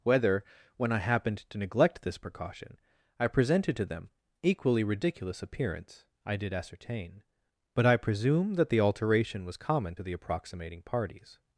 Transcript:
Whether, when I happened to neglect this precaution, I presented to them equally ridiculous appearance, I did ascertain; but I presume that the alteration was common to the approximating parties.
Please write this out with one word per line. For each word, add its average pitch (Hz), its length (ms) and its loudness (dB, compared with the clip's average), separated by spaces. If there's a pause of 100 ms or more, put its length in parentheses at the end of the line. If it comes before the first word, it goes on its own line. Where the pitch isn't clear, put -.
Whether, 117 400 2 (340)
when 120 140 0
I 113 60 0
happened 110 420 0 (100)
to - 80 -10
neglect 110 440 2
this - 160 -6
precaution, - 600 -12 (420)
I 120 80 2
presented 139 500 2
to 104 80 0
them 85 240 -10 (340)
equally 131 400 2
ridiculous 104 600 -2
appearance, 87 640 -6 (180)
I 104 100 -2
did 101 180 -4
ascertain; 95 720 -10 (520)
but 120 100 4
I 120 120 8
presume 143 580 0
that 170 140 2
the 113 100 4
alteration 110 680 2
was 90 120 -10
common 110 380 -2
to 87 100 -12
the 90 100 -8
approximating 85 720 -8
parties. 98 560 -6 (180)